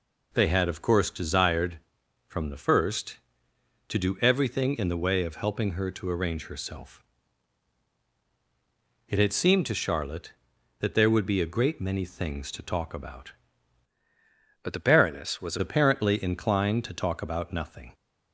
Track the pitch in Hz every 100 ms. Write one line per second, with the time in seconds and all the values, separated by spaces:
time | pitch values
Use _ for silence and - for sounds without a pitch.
0 | _ _ _ - 92 92 87 82 - 110
1 | 95 - 82 92 90 85 87 82 _ _
2 | _ _ _ 85 76 69 - 127 85 117
3 | - - _ _ _ _ _ _ _ 101
4 | 92 95 120 127 135 - 131 143 92 85
5 | 90 95 85 80 107 107 104 87 95 -
6 | 92 87 90 80 - 76 - - 64 -
7 | _ _ _ _ _ _ _ _ _ _
8 | _ _ _ _ _ _ _ _ _ _
9 | _ 95 101 - 180 190 - 107 - 82
10 | 71 80 - _ _ _ _ _ 104 -
11 | 110 110 98 98 82 107 135 - 95 98
12 | 90 - 85 71 71 - - 90 80 78
13 | - - - - _ _ _ _ _ _
14 | _ _ _ _ _ _ - - - 156
15 | 90 71 - - 87 92 92 151 143 135
16 | 104 104 92 90 - 98 101 113 - 90
17 | 90 82 78 82 85 82 82 - 62 -
18 | _ _ _